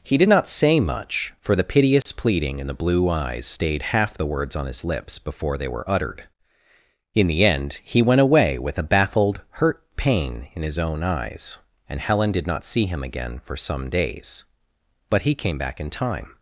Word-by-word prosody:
He 135 - +1
did 185 +6 +5
not 205 -2 +5
say 155 +1 +7
much, 70 - -3
for 100 - 0
the 95 - +1
piteous 135 +7 +4
pleading 80 - -2
in 70 - -8
the 70 - -6
blue 90 +5 0
eyes 75 -8 -3
stayed 75 -2 +1
half 105 -1 0
the 80 - -5
words 70 -2 -3
on 75 -2 -5
his 60 -3 -2
lips - - -2
before 70 -2 -6
they 70 -1 -6
were - - -8
uttered. - - -3 0.9
In 100 -5 +4
the 85 +5 +2
end 70 -9 +2
he 120 0 +2
went 125 +3 +5
away 135 - +4
with 70 +3 -7
a - - -2
baffled, 100 +3 +2
hurt 165 +1 -1
pain 80 - -2
in - - -10
his 75 +1 -1
own 80 -2 -3
eyes, 90 -2 -2 0.3
and - - -7
Helen 105 0 0
did 90 -3 -3
not - - -4
see 115 -3 +4
him 85 -6 -6
again - - -9
for - - -11
some 65 0 0
days. - - +2 0.7
But - - +1
he 150 +1 +2
came 95 - -4
back 65 -2 -7
in 75 - -7
time. - - -5
85 Hz, 200 wpm, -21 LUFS, 70-110 Hz, 0.9 s, say